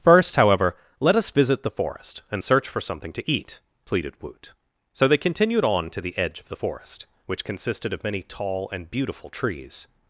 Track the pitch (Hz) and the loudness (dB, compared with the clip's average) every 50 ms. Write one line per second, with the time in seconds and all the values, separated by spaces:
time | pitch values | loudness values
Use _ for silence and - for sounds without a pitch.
0 | - 170 170 180 175 - - 143 117 104 98 92 95 90 - _ _ _ _ _ | 8 8 8 8 6 4 4 4 6 6 6 4 4 0 0 _ _ _ _ _
1 | 131 160 202 226 - - - 143 135 120 92 92 - 107 _ - 90 73 - - | 2 2 2 2 0 2 2 2 4 4 2 -2 -2 -6 _ -4 -6 -4 -6 -10
2 | - - - - _ _ 107 98 - - 131 135 - - - 107 - - 90 76 | -12 -14 -14 -14 _ _ -8 -6 2 2 2 2 2 -2 -8 -6 -6 -6 -8 -8
3 | - 82 - - - - 151 98 - - - - _ _ _ _ _ - 110 92 | -8 -10 -10 -6 -4 -2 -2 -2 -4 -10 -20 -20 _ _ _ _ _ -4 -2 -2
4 | 76 69 _ _ - 67 - _ - - _ _ _ _ _ _ _ _ _ - | -2 -4 _ _ -14 -14 -14 _ -20 -20 _ _ _ _ _ _ _ _ _ 2
5 | 131 135 147 143 - 180 165 - 214 220 233 226 156 110 101 90 80 82 - 98 | 4 4 4 2 2 -4 0 0 0 2 2 0 2 2 2 0 -2 -2 -6 -6
6 | 87 90 - - 90 80 - - - - - - - 95 71 - - - - - | -6 -6 -4 -2 -4 -4 -4 -10 -14 -14 -10 -6 -6 -6 -6 -8 -10 -12 -12 -12
7 | - _ _ _ _ - - - - - 101 92 - 123 110 - - 110 92 87 | -14 _ _ _ _ -8 -8 -8 -6 -8 -8 -6 -4 -4 -4 -4 -4 -6 -6 -4
8 | - 107 104 98 - _ - - 104 98 95 95 95 - 98 90 85 85 - 127 | -6 -6 -6 -6 -8 _ -12 -8 -6 -4 -4 -4 -4 -6 -8 -10 -10 -6 -4 -4
9 | 139 107 - - - - - - - 117 87 69 65 58 - - - _ _ _ | -4 -4 -6 -10 -14 -16 -8 -6 -6 -4 -4 -6 -10 -10 -10 -10 -10 _ _ _
10 | _ | _